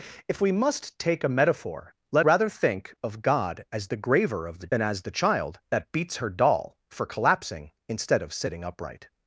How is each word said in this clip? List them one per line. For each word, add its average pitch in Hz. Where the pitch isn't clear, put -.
If -
we 196
must 240
take 170
a 147
metaphor, 127
let 156
rather 185
think 107
of 110
God 104
as 104
the 107
graver 123
of 85
the 90
than 117
as 104
the 101
child 110
that -
beats 170
her 113
doll 113
for -
collapsing 110
instead 110
of 78
sitting 85
upright. 85